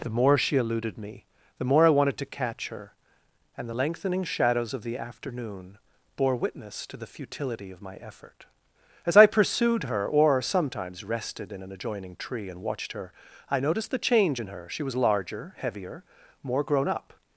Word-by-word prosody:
The - - -5
more 125 +5 +5
she 145 +1 +1
eluded 115 -3 -1
me, 105 -1 -12 0.3
the 130 - -3
more 145 +6 +6
I 160 -2 +7
wanted 140 -1 +3
to 140 - -4
catch 125 -4 -5
her, - - -12 0.6
and 120 - -8
the 115 - -6
lengthening 170 +8 -1
shadows 120 -7 +1
of 130 - -5
the 115 +1 -5
afternoon 115 -7 -9 0.4
bore 135 -2 +2
witness - - -6
to - - -12
the - - -10
futility 115 -9 -7
of 95 0 -16
my 95 -1 -11
effort. - - -17 0.6
As 175 +4 +5
I 215 - +15
pursued 230 +2 +2
her, 100 -1 -2
or 150 -3 +5
sometimes 105 - -2
rested 115 +2 -6
in 95 - -9
an 95 - -12
adjoining 95 -1 -8
tree 110 -6 -7
and 90 0 -11
watched - - -5
her, - - -9 0.4
I 140 -1 +1
noticed 165 +11 -1
the 260 - -1
change 200 - +3
in 115 - -5
her. 90 -3 -12
She 150 - -4
was 135 -2 -4
larger, 120 - 0
heavier, 125 - -7 0.4
more 135 +2 0
grown 140 -1 +1
up. - - -4
125 Hz, 185 wpm, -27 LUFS, 105-145 Hz, 0.6 s, I